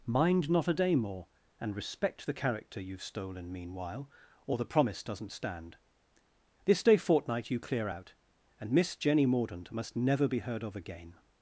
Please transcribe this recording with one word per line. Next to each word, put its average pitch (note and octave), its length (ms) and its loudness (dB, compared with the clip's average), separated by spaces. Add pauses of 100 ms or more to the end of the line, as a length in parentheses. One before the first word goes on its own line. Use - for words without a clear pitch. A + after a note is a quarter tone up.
Mind, D3+ 440 4
not E3 180 4
a F3 60 2
day F3+ 220 2
more; G2+ 320 -2 (320)
and G#2 160 -4
respect - 520 -4
the C#3+ 80 -2
character A#2 460 -4
you've F#2+ 240 -8
stolen F#2 480 -8
meanwhile, F#2 580 -8 (380)
or B2 100 0
the A#2 80 -2
promise B2+ 380 2
doesn't G#2 280 -8
stand. E2+ 460 -10 (880)
This G3 160 4
day A3+ 140 8
fortnight C3+ 560 0
you B2 80 0
clear A2+ 300 -2
out, F#2 260 -10 (460)
and A2 120 -4
Miss E3+ 240 2
Jenny D3 300 4
Mordaunt A#2 460 0
must A2+ 240 -8
never C3+ 320 2
be A#2+ 120 0
heard A2+ 240 -6
of G#2 120 -8
again." E2+ 400 -12 (260)